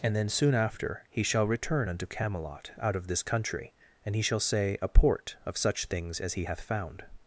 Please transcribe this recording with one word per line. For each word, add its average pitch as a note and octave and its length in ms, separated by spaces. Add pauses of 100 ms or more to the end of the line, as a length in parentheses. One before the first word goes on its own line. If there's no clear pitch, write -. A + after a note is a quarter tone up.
And G#2+ 140
then G#2+ 140
soon C#3+ 260
after - 540
he A2 140
shall A2 220
return A#2 440
unto F2 180
Camelot E2+ 760
out G2+ 160
of F2+ 120
this F2+ 140
country, - 520 (300)
and G#2 120
he A2 60
shall G#2+ 180
say G2+ 420
a F#2+ 60
port - 480 (100)
of - 120
such - 280
things E2+ 340
as F2+ 140
he F2 120
hath F2 160
found. F2+ 440 (240)